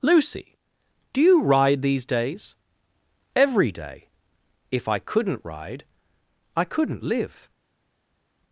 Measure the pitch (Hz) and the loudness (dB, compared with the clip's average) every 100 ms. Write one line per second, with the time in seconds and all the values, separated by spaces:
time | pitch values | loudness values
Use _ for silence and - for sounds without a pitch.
0 | 247 339 - - - _ _ _ _ _ | 4 2 2 -8 -14 _ _ _ _ _
1 | _ 254 330 349 170 135 139 143 139 135 | _ 2 4 4 4 4 4 2 0 -2
2 | - 120 120 190 - _ _ _ _ _ | -2 -4 -4 -8 -16 _ _ _ _ _
3 | _ _ _ 240 277 233 127 85 73 69 | _ _ _ 0 2 2 0 -4 -14 -16
4 | _ _ _ _ _ _ _ 127 - 104 | _ _ _ _ _ _ _ -6 -2 -4
5 | - 220 202 127 85 78 80 135 - _ | 0 -2 -2 -6 -8 -12 -12 -14 -16 _
6 | _ _ _ _ _ - 180 - 277 113 | _ _ _ _ _ -4 -2 -2 -2 -4
7 | 127 247 - - _ _ _ _ _ _ | -4 -4 -6 -10 _ _ _ _ _ _
8 | _ _ _ _ _ | _ _ _ _ _